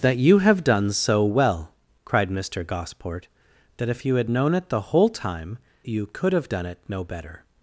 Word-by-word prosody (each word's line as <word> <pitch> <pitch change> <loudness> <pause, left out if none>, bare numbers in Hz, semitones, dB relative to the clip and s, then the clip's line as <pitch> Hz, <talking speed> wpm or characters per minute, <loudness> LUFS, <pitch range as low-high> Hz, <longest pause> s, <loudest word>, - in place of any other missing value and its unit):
"That 130 -1 +3
you 175 +11 +7
have 200 -2 +4
done 100 -7 +2
so 105 +1 +2
well," 105 -7 +1 0.3
cried 100 -2 +1
Mister 95 -1 -5
Gosport, 85 0 -9 0.5
"that 120 - -4
if 120 +1 -4
you 130 -1 0
had 120 -1 0
known 135 +8 +1
it 180 0 -3
the 110 +4 -4
whole 200 +7 +6
time, 100 - -8 0.2
you 110 -3 -5
could 185 - -2
have 175 -7 0
done 90 -2 -5
it 90 0 -11
no 95 -3 -6
better." 85 -1 -13
110 Hz, 195 wpm, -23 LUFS, 95-135 Hz, 0.5 s, you